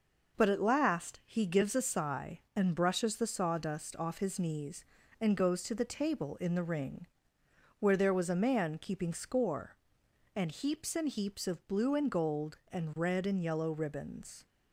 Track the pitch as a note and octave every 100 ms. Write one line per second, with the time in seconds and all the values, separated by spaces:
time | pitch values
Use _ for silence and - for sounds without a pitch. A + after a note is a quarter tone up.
0 | _ _ _ - G#3 G3+ G3+ C#4 B3 E3+
1 | - - _ A3+ G3 F#3 G#3 B3+ - F#3+
2 | D3+ C3+ - E3+ _ - F#3 E3 F3 -
3 | A3+ - A3+ - F3 E3 D#3 D3+ - -
4 | E3 - G3 - E3+ D3+ C#3+ - - -
5 | - - A3 G3 F3+ F3+ - A3 A#3+ -
6 | D4+ D4 C#3+ - F3 F3 E3+ D#3+ C3+ -
7 | F3 _ _ _ _ _ _ _ G#3 F#3+
8 | G3 F#3 F3 F3+ A#3+ B3 E3 D#3 - F#3
9 | E3+ E3 - B3+ A3 C#3 - - _ _
10 | _ _ _ - E3+ - C#4 D#4 - E4+
11 | D#4 - G3+ - - E3 - G3 B3+ D4
12 | C#4 F#3 D#3+ D3+ D3+ - _ F#3 D#3+ D3+
13 | E3+ F#3 F#3+ G3 E3 D#3 D#3+ D#3 D#3 D3
14 | D3+ - - - - _ _